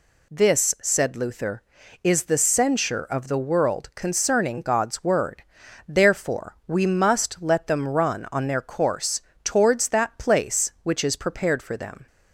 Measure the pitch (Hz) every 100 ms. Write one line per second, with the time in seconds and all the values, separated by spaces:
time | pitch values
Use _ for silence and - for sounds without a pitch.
0 | _ _ _ 151 208 160 - - - -
1 | 135 123 123 - 107 101 _ _ - -
2 | 180 175 - 156 - - 262 262 - 117
3 | - 131 135 139 135 175 139 104 - -
4 | 180 175 - 254 160 120 123 117 110 -
5 | 170 185 104 - _ _ - - - 151
6 | 202 190 - 117 - _ - 175 190 185
7 | 196 233 - - 165 165 - 151 139 147
8 | 165 104 - 135 135 131 - - 143 95
9 | - - _ _ - 208 214 247 - 220
10 | 226 - - 185 - - - _ - 160
11 | 143 - 175 - 180 143 - 117 - -
12 | 131 _ _